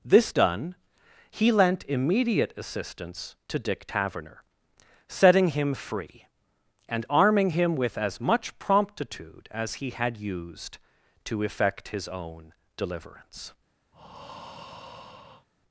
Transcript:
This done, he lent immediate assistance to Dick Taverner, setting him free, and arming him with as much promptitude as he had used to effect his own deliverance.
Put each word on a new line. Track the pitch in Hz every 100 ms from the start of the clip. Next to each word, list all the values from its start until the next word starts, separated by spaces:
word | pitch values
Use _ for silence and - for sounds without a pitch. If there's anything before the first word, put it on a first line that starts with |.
This | 123 202 226
done, | - 92 90 165 - _ _ _ - _
he | - 220
lent | 214 180 185 -
immediate | 131 135 220 240 190 110 -
assistance | - 104 87 - 87 87 - - -
to | 143
Dick | 107 98 -
Taverner, | 107 98 90 78 - _ _ _ _ _ _ _
setting | - 185 185 185
him | 147 143
free, | 135 - 104 80 - _ _ _ _ _ _ -
and | 117 110
arming | 143 202 208 196
him | 160 175 156
with | 120 -
as | 107 -
much | 131 226 - _
promptitude | - 143 202 - - - 82 85 -
as | 113 110
he | - 135
had | 117 123 113
used | 104 90 85 82 - - _ _ _ _
to | - 107
effect | 104 - 101 - -
his | 101 87
own | 92 82 80 80 _ _
deliverance. | - 92 87 82 - - - - - _ _ _ _ - - - - - - - - - - - - - - _ _ _